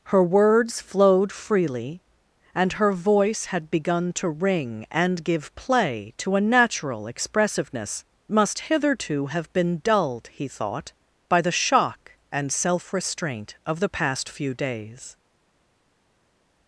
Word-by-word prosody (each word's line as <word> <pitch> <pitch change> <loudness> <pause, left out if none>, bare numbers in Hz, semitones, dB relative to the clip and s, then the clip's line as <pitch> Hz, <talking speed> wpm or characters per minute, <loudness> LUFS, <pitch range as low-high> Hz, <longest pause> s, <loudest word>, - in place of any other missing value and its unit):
Her 195 -2 +5
words 215 +6 +4
flowed 195 0 +4
freely, 160 - -2 0.5
and 180 +1 +1
her 210 -1 +3
voice 205 +3 +2
had 170 -4 -5
begun 175 +1 -1
to 180 +1 -2
ring 150 - -2
and 175 +1 0
give 165 -5 -3
play 150 - -1
to 195 0 -2
a 200 - +4
natural 205 - +3
expressiveness 135 - -2 0.3
must 210 -1 +2
hitherto 275 - -1
have 165 +2 -5
been 175 -2 0
dulled, 155 - +1
he 145 - -9
thought, - - -7 0.3
by 175 -1 +5
the 175 0 -1
shock - - +1
and 140 -1 -3
self 175 +4 0
restraint 150 - -4
of 160 +1 -3
the 200 - 0
past 135 -4 -2
few 140 -3 -6
days. 120 -2 -8
175 Hz, 130 wpm, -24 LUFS, 140-200 Hz, 0.5 s, Her